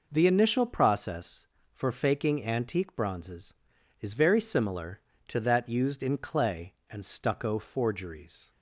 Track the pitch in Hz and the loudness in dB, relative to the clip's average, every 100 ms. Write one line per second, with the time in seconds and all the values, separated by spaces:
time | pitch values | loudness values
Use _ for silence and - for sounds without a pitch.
0 | _ 151 175 185 214 - 240 - 123 104 | _ 4 4 6 4 4 0 4 4 4
1 | - 85 - - _ _ _ _ 131 123 | -2 -8 -10 -14 _ _ _ _ -4 0
2 | 139 143 151 147 110 117 123 170 190 - | 0 2 0 -2 -2 -2 -2 -2 -4 -2
3 | 104 92 87 87 - _ _ _ _ _ | -2 -4 -10 -14 -16 _ _ _ _ _
4 | 101 110 156 214 - 131 104 90 85 92 | -10 2 4 4 2 0 0 -2 -8 -12
5 | _ _ - 120 113 120 117 120 135 139 | _ _ -6 -2 2 2 2 -2 -2 -2
6 | 131 139 - 156 117 82 85 _ _ 104 | -4 -4 -2 0 0 -2 -10 _ _ -10
7 | 95 - 117 104 110 107 - 135 117 98 | -8 -4 -4 -2 -2 -4 -4 -2 0 -2
8 | 87 78 - - - _ | -8 -12 -16 -20 -20 _